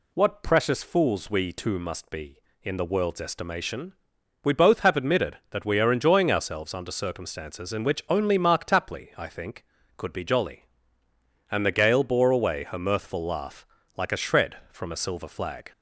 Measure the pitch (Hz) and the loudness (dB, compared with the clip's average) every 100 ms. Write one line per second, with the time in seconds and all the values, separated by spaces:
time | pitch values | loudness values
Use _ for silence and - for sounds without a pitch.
0 | _ - 151 - - 160 - 131 - 175 | _ 0 0 0 2 4 4 -4 0 2
1 | 147 98 - 101 90 - 117 95 85 80 | 2 0 0 0 0 -4 -4 -2 -4 -8
2 | - 80 73 - _ _ 101 95 87 95 | -8 -10 -10 -16 _ _ -8 -4 -2 0
3 | 87 - 80 - 87 85 - 113 180 _ | 0 -4 -10 -8 -8 -6 -6 -8 -10 _
4 | _ _ _ _ 143 139 175 233 196 147 | _ _ _ _ -2 6 6 6 4 2
5 | 131 175 82 - _ 101 104 104 117 123 | 0 0 0 -6 _ -6 0 4 4 4
6 | 143 196 175 90 - 80 78 92 90 - | 4 4 4 0 -2 -8 -8 -10 -8 -6
7 | 98 87 92 - 78 - 90 110 117 156 | -8 -8 -12 -12 -12 -12 -8 -4 -2 -4
8 | - 190 208 196 175 165 - 190 - 92 | 0 0 2 2 4 2 2 0 0 -14
9 | - - 85 - 87 - _ _ _ - | -14 -12 -12 -8 -10 -12 _ _ _ -10
10 | 95 92 87 127 90 64 _ _ _ _ | -8 -6 -2 -2 -2 -10 _ _ _ _
11 | _ _ _ _ _ 104 101 95 107 127 | _ _ _ _ _ 0 0 4 4 4
12 | 123 123 127 127 104 73 73 90 92 101 | 2 4 4 4 2 0 -6 -4 0 -2
13 | - 90 82 80 69 - _ _ _ - | -2 -6 -4 -4 -6 -14 _ _ _ -8
14 | 92 104 - 147 101 - - - 87 82 | -4 -4 2 2 2 -6 -20 -10 -8 -6
15 | - 87 78 - 85 64 - _ | -6 -6 -8 -8 -8 -8 -16 _